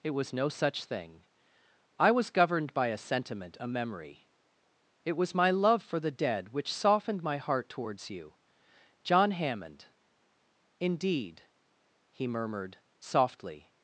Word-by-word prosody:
'It 155 - -2
was 140 -1 -3
no 135 +3 0
such 145 -1 -1
thing. 80 0 -9 0.8
I 205 - +8
was 240 -2 +2
governed 170 -5 +3
by 130 -3 +2
a 110 -2 -2
sentiment 115 - -5
a 125 - -7
memory. 105 - -7 0.7
It 170 - -1
was 180 +2 -1
my 180 +1 +5
love 205 +3 +5
for 165 -1 -4
the 155 -1 -2
dead 100 -6 -2
which 145 +4 -3
softened 205 -2 +3
my 150 -3 -2
heart 135 -2 -2
towards 110 -6 -9
you, - - -12 0.7
John 190 +3 +6
Hammond.' 120 - -5 1.0
'Indeed!' 170 - -2 0.7
he 130 - -5
murmured, 110 -5 -5 0.2
softly. 75 -1 -1
140 Hz, 140 wpm, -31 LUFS, 110-175 Hz, 1.0 s, I